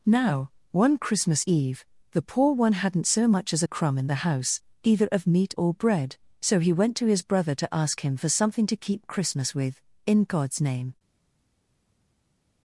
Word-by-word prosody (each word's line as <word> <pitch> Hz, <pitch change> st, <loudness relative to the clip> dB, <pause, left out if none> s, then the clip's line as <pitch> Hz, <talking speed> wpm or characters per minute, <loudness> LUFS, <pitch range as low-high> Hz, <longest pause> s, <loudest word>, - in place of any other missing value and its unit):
Now, 215 Hz, -, +2 dB, 0.2 s
one 250 Hz, +11 st, +4 dB
Christmas 175 Hz, -, +1 dB
eve, 140 Hz, -8 st, -1 dB, 0.3 s
the 170 Hz, -, +1 dB
poor 280 Hz, -, +2 dB
one 230 Hz, -3 st, +3 dB
hadn't 185 Hz, -4 st, -1 dB
so 225 Hz, +2 st, +4 dB
much 190 Hz, -5 st, +2 dB
as 165 Hz, -, +1 dB
a 170 Hz, -, +1 dB
crumb 160 Hz, -4 st, -2 dB
in 135 Hz, +1 st, -2 dB
the 145 Hz, +3 st, -2 dB
house, 135 Hz, -6 st, 0 dB, 0.2 s
either 215 Hz, -2 st, +3 dB
of 200 Hz, -3 st, -1 dB
meat 180 Hz, +2 st, +2 dB
or 170 Hz, 0 st, +1 dB
bread, 175 Hz, -, -1 dB, 0.3 s
so 210 Hz, -, +3 dB
he 175 Hz, +1 st, +3 dB
went 210 Hz, +7 st, +1 dB
to 240 Hz, -, -1 dB
his 205 Hz, -4 st, +3 dB
brother 180 Hz, -6 st, 0 dB
to 165 Hz, +5 st, -5 dB
ask 155 Hz, -2 st, -1 dB
him 140 Hz, -3 st, -3 dB
for 145 Hz, +5 st, -4 dB
something 215 Hz, +7 st, +2 dB
to 225 Hz, -, -1 dB
keep 200 Hz, 0 st, -6 dB
Christmas 150 Hz, -9 st, -2 dB
with, 135 Hz, -1 st, -5 dB, 0.2 s
in 210 Hz, -1 st, +4 dB
God's 150 Hz, -9 st, -3 dB
name. 130 Hz, -3 st, -3 dB
175 Hz, 185 wpm, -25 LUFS, 145-215 Hz, 0.3 s, one